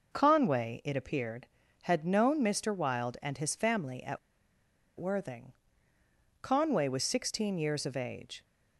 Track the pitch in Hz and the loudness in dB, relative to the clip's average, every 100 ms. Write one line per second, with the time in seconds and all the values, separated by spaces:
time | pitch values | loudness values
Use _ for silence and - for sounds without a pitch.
0 | _ - 294 311 226 127 113 120 - 131 | _ 4 6 6 6 2 0 -6 -4 -4
1 | - 147 117 117 - _ _ _ - 170 | -2 -4 -2 -8 -14 _ _ _ 0 0
2 | 160 202 240 311 214 202 220 196 143 123 | 4 4 4 4 2 0 -2 0 0 0
3 | 123 120 143 131 151 - 220 226 135 127 | -2 -4 -6 -2 -4 0 0 0 -2 -8
4 | 131 - _ _ _ _ _ _ _ - | -8 -10 _ _ _ _ _ _ _ -8
5 | 180 202 185 120 127 - _ _ _ _ | -4 -2 -4 -12 -14 -20 _ _ _ _
6 | _ _ _ _ - 269 320 208 139 131 | _ _ _ _ -2 0 2 2 2 0
7 | - 254 - - 214 185 151 147 147 131 | -2 -2 -4 -4 -2 0 0 -2 -2 -4
8 | 120 104 - - _ _ _ | -6 -8 -14 -18 _ _ _